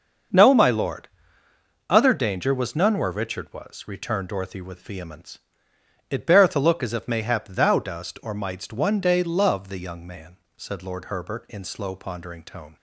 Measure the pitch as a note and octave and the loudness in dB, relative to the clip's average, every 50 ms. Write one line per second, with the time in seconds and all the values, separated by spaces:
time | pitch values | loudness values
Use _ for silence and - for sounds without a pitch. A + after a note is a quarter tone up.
0 | _ _ _ _ _ _ - F#3 G3+ B3+ C#4 B3 F3 C3 A#2 A2 G2+ F2 D2+ - | _ _ _ _ _ _ 8 8 10 10 10 8 6 6 4 2 0 -2 -2 -6
1 | - _ _ _ _ _ _ _ _ _ _ _ _ _ _ _ _ - E3 A3 | -12 _ _ _ _ _ _ _ _ _ _ _ _ _ _ _ _ 4 4 6
2 | B3 C4+ G#3 C3 C3+ G#2+ G2 F2+ F2 C3 C#3 B2+ B2 A2+ - D3 F3 A3 G#3+ F#3+ | 6 4 2 2 0 -2 -2 -2 0 -2 0 0 -2 -4 0 0 2 2 2 2
3 | A2+ F#2 E2+ G2+ A2+ - - - E2 - - - - - - - - - G2+ F#2+ | 0 -2 -2 -4 -6 -4 -6 -8 -8 -10 -12 -14 -14 -14 -18 -16 -12 -12 -10 -10
4 | - - A2+ G2 F#2+ F2+ G#2 G2 F#2 - - G2 F2+ F#2 F#2 - _ - G2+ F#2 | -4 -4 -4 -4 -4 -4 -4 -4 -4 -6 -8 -12 -10 -10 -12 -14 _ -10 -10 -10
5 | F2 E2 D2+ D#2+ - - - - _ _ _ _ _ _ _ _ _ _ _ _ | -8 -10 -12 -16 -16 -20 -20 -20 _ _ _ _ _ _ _ _ _ _ _ _
6 | _ _ C#3+ C3 - - E3+ G3 G3 E3 - C#3+ C3+ D#3+ E3 E3 C3 A2 A2+ A2+ | _ _ -6 -4 2 6 6 6 6 6 4 2 2 2 2 2 -2 -4 -4 -4
7 | - - A#2+ A2+ G#2 A#2 A#2+ G#2+ - - F#2+ A2 C#3+ G3 G#3 C#3+ - G2 F2 E2+ | -2 -2 -2 -2 0 0 -2 -2 -2 -6 0 0 2 2 2 0 0 -4 -8 -8
8 | F2+ - - - - A2+ G#2 G#2 G#2 F#2+ F#2+ F#2 - - A2+ G#2+ D3 G3 G#3+ G3+ | -10 -12 -14 -10 -8 -6 -6 -4 -4 -6 -6 -8 -10 -10 -4 -2 0 0 0 2
9 | F3 F3+ F3+ F3+ F3 E3+ E3+ F3+ G#3 F3+ A2 F#2+ F#2+ F#2+ G2 F#2 F2 F2+ E2+ E2+ | 2 2 2 2 0 0 0 2 2 2 2 0 -4 -8 -8 -6 -6 -6 -8 -8
10 | E2+ F2+ F2+ E2 D#2+ E2 F2+ _ _ _ _ _ - - G#2 F2+ F2+ F#2 F#2 F#2 | -10 -12 -12 -14 -14 -18 -20 _ _ _ _ _ -8 -8 -8 -8 -6 -6 -8 -8
11 | F2 - G#2 F#2 F2 - G#2+ A2+ - - - G2+ F#2 - - - G#2 F#2+ F#2+ F#2 | -6 -6 -6 -6 -6 -6 -8 -10 -10 -12 -12 -10 -10 -10 -8 -6 -6 -6 -6 -8
12 | - F#2+ F2+ F2 E2+ F2 E2+ E2 - - - F2+ D#2 D2+ D#2 _ | -8 -8 -8 -8 -10 -12 -14 -14 -14 -14 -14 -14 -14 -16 -18 _